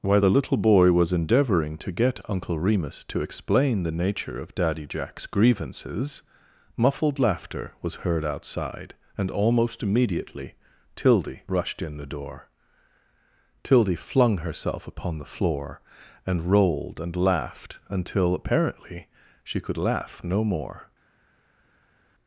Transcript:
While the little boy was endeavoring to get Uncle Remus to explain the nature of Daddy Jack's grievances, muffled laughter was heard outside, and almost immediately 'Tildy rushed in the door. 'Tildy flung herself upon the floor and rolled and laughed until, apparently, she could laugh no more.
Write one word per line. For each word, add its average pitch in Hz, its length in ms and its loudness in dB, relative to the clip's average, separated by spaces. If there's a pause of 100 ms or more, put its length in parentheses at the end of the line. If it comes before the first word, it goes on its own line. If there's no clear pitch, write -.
While 98 200 4
the 98 100 6
little 131 280 2
boy 92 360 6
was 87 180 4
endeavoring 85 680 2
to - 120 -6
get 113 380 -2
Uncle 90 280 -2
Remus 85 520 0
to 87 100 -2
explain 104 640 0
the 82 160 -2
nature 87 400 -4
of 82 160 -12
Daddy 80 300 0
Jack's - 400 -8
grievances, 104 960 0 (560)
muffled 139 420 0
laughter 85 640 -2
was 85 200 -6
heard 82 220 0
outside, - 680 -6 (240)
and 95 120 -2
almost 117 540 0
immediately 95 720 -2 (400)
'Tildy 85 520 2
rushed 90 340 -2
in 76 160 -6
the 73 80 -8
door. 71 420 -10 (1120)
'Tildy 104 340 4
flung 120 420 2
herself - 500 -4
upon 82 300 -6
the 73 140 -10
floor 71 500 -2 (440)
and 87 240 -2
rolled 82 520 2
and 85 160 -6
laughed 90 600 -2 (120)
until, 90 440 0
apparently, 113 760 -4 (340)
she - 160 -6
could 80 180 -4
laugh 98 460 -4
no 98 220 0
more. 76 440 -4 (1400)